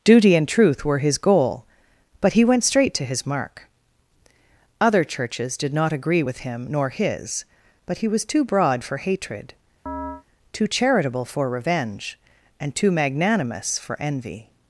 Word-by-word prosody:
Duty 215 -4 +9
and 155 -3 +2
truth 205 - +4
were 145 -1 0
his 145 -1 +1
goal, 200 +7 +2 0.6
but 195 - +3
he 225 +3 +6
went 245 0 +4
straight 275 +4 +4
to 140 - -1
his 130 -1 -4
mark. 140 0 -7 1.1
Other 210 -4 +4
churches 120 -3 -6
did 145 -1 -4
not 160 +1 0
agree 160 +3 0
with 130 -3 -5
him 125 -1 -9
nor 145 -2 -2
his, - - -4 0.4
but 180 - -5
he 225 - -1
was 215 0 -1
too 300 +5 +1
broad 180 - +1
for 140 - -6
hatred, 165 - -6 1.0
too 215 - -1
charitable 185 - +1
for 135 +2 -4
revenge, 125 - -4 0.4
and 145 -2 -7
too 205 -2 +3
magnanimous 155 - 0
for - - -10
envy. 120 -7 -7
150 Hz, 155 wpm, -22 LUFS, 130-200 Hz, 1.1 s, Duty